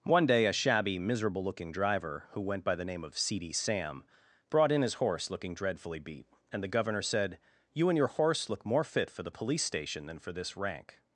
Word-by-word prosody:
One 170 +1 +6
day 120 -5 +6
a 100 - +3
shabby, 100 -3 +3
miserable 105 -1 -1
looking 90 -3 -6
driver, 90 -5 -1
who 105 - -6
went 100 -2 -3
by - - +2
the 90 - -6
name 90 -2 -6
of 75 -4 -12
"Seedy 85 -7 -1
Sam", 70 -1 -1 0.5
brought 155 -1 +6
in 150 -1 +5
his 120 -4 +1
horse - - 0
looking 90 - -7
dreadfully 85 -3 -5
beat, 75 -4 -13 0.3
and 105 - -4
the - - -3
governor 110 -2 0
said: 100 -2 0 0.3
"You 165 +3 +2
and 180 - +4
your 140 -4 +5
horse 155 +4 +2
look - - -5
more - - +3
fit - - -1
for - - -9
the - - -8
police - - -1
station 75 -1 -3
than 80 0 -10
for 80 - -10
this 90 0 -7
rank." - - -6
95 Hz, 220 wpm, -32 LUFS, 85-115 Hz, 0.5 s, One